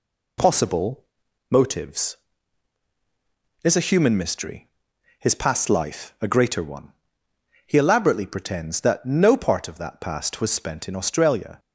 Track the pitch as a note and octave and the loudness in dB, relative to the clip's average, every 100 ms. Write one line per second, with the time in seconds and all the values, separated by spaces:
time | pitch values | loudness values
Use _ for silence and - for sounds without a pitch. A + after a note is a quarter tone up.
0 | _ _ _ - F#3 - G#2 F2 G2 C3+ | _ _ _ 2 2 2 0 -2 -4 -6
1 | _ _ _ _ _ B2+ C3 - C#2+ - | _ _ _ _ _ 2 4 -2 -8 -6
2 | - - _ _ _ _ _ _ _ _ | -6 -8 _ _ _ _ _ _ _ _
3 | _ _ _ _ _ _ E3 F3 - F#3 | _ _ _ _ _ _ 0 0 2 4
4 | C#3 G2+ F2 - - - _ _ _ _ | 4 2 -2 -6 -10 -12 _ _ _ _
5 | _ _ C3 - C#3+ B2+ - F#2+ D2+ - | _ _ -2 0 0 -2 0 0 -2 -10
6 | - _ G#2 B2 A#2+ - D2+ C#2+ - _ | -18 _ 0 2 2 -2 -6 -12 -16 _
7 | _ _ _ _ _ _ _ D3 D3 A#3 | _ _ _ _ _ _ _ 2 4 4
8 | F#3+ G#2+ F#2+ G2 - F2+ D#2+ - B2 - | 2 0 -4 -8 -6 -6 -4 0 0 0
9 | B2+ C#3+ G3+ C4+ - F#2 - E2 E2+ - | -2 4 4 4 2 0 -2 -10 -10 -8
10 | F#2+ D2+ - - A2 - - D#2+ - F#2+ | -8 -6 -6 -4 -2 -2 -4 -10 -8 -6
11 | - - D#3+ A#2 - - _ | -4 0 2 0 -6 -20 _